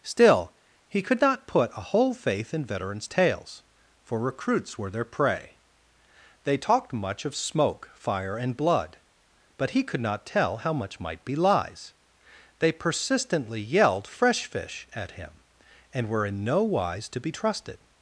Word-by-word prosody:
Still, 235 -1 +6 0.3
he 200 - -1
could 240 +5 +1
not 270 -1 +4
put - - +2
a - - -10
whole 250 +6 +4
faith 115 - -3
in 155 -2 -2
veterans' 100 0 -6
tales, 185 +5 +1 0.4
for 115 - -4
recruits 130 - -2
were 100 -4 -6
their 115 +2 -3
prey. - - -1 0.8
They 140 -1 +2
talked 220 - +2
much 100 -3 -5
of - - -5
smoke, - - 0
fire, 95 +2 -4
and 125 0 -3
blood, 170 +5 +1 0.6
but - - -1
he 265 +1 +3
could 255 - -4
not 105 -3 -3
tell 110 - +1
how 160 +6 -1
much 120 -11 -5
might 80 -1 -8
be 135 - -4
lies. 190 +5 +2 0.7
They 160 0 +5
persistently 165 - -1
yelled 185 - +4
"Fresh 245 -1 +3
fish!" - - -8
at - - -8
him, - - -15 0.5
and 125 -4 -3
were 110 -1 0
in 100 0 -5
no 185 - +3
wise 105 - -2
to 125 - -6
be 160 +6 -5
trusted. 220 +4 -3
140 Hz, 165 wpm, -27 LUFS, -, 0.8 s, Still